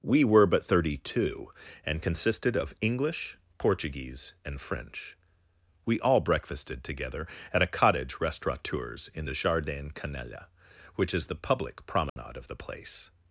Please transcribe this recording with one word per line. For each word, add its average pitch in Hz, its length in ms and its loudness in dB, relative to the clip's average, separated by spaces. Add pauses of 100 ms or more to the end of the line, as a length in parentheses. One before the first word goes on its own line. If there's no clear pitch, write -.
We 147 200 6
were 107 240 10
but 90 180 4
thirty 80 320 4
two, 73 520 -2 (360)
and 80 160 -2
consisted 107 560 2
of 80 240 -4
English, 123 580 -2 (200)
Portuguese, 67 760 -2 (120)
and 71 160 -8
French. - 560 -8 (680)
We 117 140 2
all 127 220 4
breakfasted 73 640 -2
together 69 420 -6 (260)
at 107 100 4
a - 40 2
cottage 76 540 2
restaurateur's 67 920 -4
in 78 140 -6
the 67 80 -6
Jardin 73 580 -2
Canella, 60 580 -10 (480)
which 95 180 2
is 85 120 0
the - 80 -6
public - 520 -4
promenade - 500 -4
of - 100 -14
the - 80 -12
place. - 540 -12 (220)